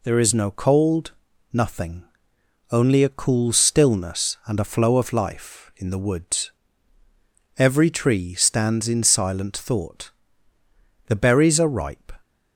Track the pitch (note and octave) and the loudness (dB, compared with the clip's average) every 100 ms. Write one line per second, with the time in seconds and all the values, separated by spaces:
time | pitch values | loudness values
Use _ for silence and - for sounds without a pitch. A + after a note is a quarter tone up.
0 | - A#2 A2+ A2+ G2+ - - C#3+ D#3+ D#3+ | 0 2 2 0 -4 -2 2 4 2 -2
1 | D#3+ _ _ _ _ A#2+ A2 - E2+ F2 | -6 _ _ _ _ -4 -4 -4 -10 -10
2 | - _ _ _ _ _ _ A#2+ B2+ C#3 | -18 _ _ _ _ _ _ 0 4 4
3 | C#3 - - B2 A#2+ A2+ - - C#3+ G#2 | 2 0 -2 0 0 2 2 4 4 2
4 | F2 - - - - G#2 G2+ - A#2 B2+ | -4 -6 -6 -8 -6 -4 -2 0 2 2
5 | A#2+ A2+ F#2 - - - - _ F#2 F#2+ | 0 -4 -4 -8 -18 -20 -20 _ -8 -6
6 | G2+ F2+ E2+ - - _ _ _ _ _ | -4 -6 -6 -6 -6 _ _ _ _ _
7 | _ _ _ _ _ - C3 C3+ E3 - | _ _ _ _ _ 2 2 4 0 0
8 | C#3+ G#2 F2+ F2+ - - A2 A2+ A2 A#2 | -2 -2 -4 -2 0 0 0 -2 -2 0
9 | A2+ - F#2+ F#2+ G2 - - A#2 E2 - | 0 0 0 -4 -6 -10 -4 -4 -4 -14
10 | - _ _ _ _ _ _ _ _ _ | -20 _ _ _ _ _ _ _ _ _
11 | - G#2 B2+ B2+ D#3+ D#3 D#3+ A#2+ C#2+ - | -6 0 2 4 4 2 0 -2 -8 -12
12 | - - _ _ _ | -20 -20 _ _ _